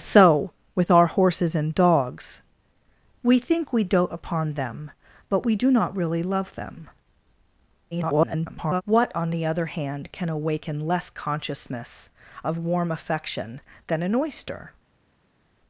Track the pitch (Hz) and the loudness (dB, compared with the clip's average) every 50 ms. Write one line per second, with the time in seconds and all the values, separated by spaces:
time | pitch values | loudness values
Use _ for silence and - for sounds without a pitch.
0 | - - - 208 190 175 151 147 139 - _ _ _ _ _ 190 175 - 185 170 | 2 8 8 8 8 8 6 4 0 -6 _ _ _ _ _ -2 2 6 6 6
1 | 170 160 - - 185 180 170 - 175 160 160 156 151 156 156 - 180 180 170 143 | 6 6 4 2 2 2 2 0 -2 0 0 0 -2 0 2 4 4 6 6 4
2 | 127 127 147 156 - - - - _ _ _ _ _ _ _ _ _ _ _ _ | 2 -2 -6 -10 -8 -10 -10 -10 _ _ _ _ _ _ _ _ _ _ _ _
3 | _ _ _ _ - 240 254 247 - - 330 339 311 - - 226 208 175 202 180 | _ _ _ _ 4 4 4 4 4 2 0 0 0 0 0 0 2 4 2 2
4 | 180 - - 160 - - 175 160 160 156 147 151 135 120 120 143 151 147 - _ | 2 0 -4 -12 -8 -6 -4 -2 -2 -2 -4 -4 -6 -6 -6 -10 -12 -14 -16 _
5 | _ _ - - _ _ - 185 - 240 220 202 240 269 262 233 185 147 185 196 | _ _ -20 -20 _ _ -2 0 2 0 0 2 2 4 4 4 2 0 -2 -4
6 | 175 160 170 165 170 185 196 190 190 - - - - - - 160 165 - _ _ | -2 -2 -2 -2 -2 -2 -2 -2 -4 -4 -10 -12 -12 -12 -12 -16 -18 -20 _ _
7 | _ _ _ _ _ _ _ _ _ _ _ _ _ _ _ _ _ _ 170 170 | _ _ _ _ _ _ _ _ _ _ _ _ _ _ _ _ _ _ -6 -4
8 | 165 160 147 151 - - - 160 165 - - - - 156 165 180 - 208 214 226 | -2 0 2 2 2 2 0 -4 -4 -6 -8 -6 -4 -2 -2 -2 0 2 2 2
9 | 240 233 - 170 165 165 170 165 160 160 160 175 165 156 - 165 147 139 143 143 | 2 2 -2 -4 -4 -2 -2 -2 -2 -2 -2 -2 -4 -4 -4 -6 -6 -6 -6 -8
10 | 143 - - - 185 170 160 151 151 160 156 156 - - 151 147 151 160 175 175 | -10 -12 -10 -6 -6 -4 -4 -2 -2 -2 -2 -2 -4 -6 -6 -4 -2 -2 -2 -2
11 | - - _ - - 151 147 151 - - 143 - - - 135 117 120 - - - | -2 -8 _ -8 -4 -4 -4 -4 -4 -6 -6 -6 -6 -6 -8 -10 -8 -8 -10 -10
12 | - - _ _ - - - - - 151 165 165 165 170 175 175 175 170 160 - | -10 -12 _ _ -20 -20 -20 -6 -4 -4 -4 -2 -2 -2 0 0 0 -2 -4 -6
13 | - - 160 156 - - - - 98 110 117 139 _ - - - _ - 170 151 | -4 -4 -4 -4 -4 -6 -6 -6 -8 -8 -12 -16 _ -20 -20 -20 _ -4 -2 -2
14 | 170 185 214 254 302 311 - - - - 95 - - - _ _ _ _ _ _ | 0 0 0 0 0 -2 -4 -8 -8 -8 -10 -10 -12 -18 _ _ _ _ _ _
15 | _ _ _ _ _ _ _ _ _ _ _ _ _ | _ _ _ _ _ _ _ _ _ _ _ _ _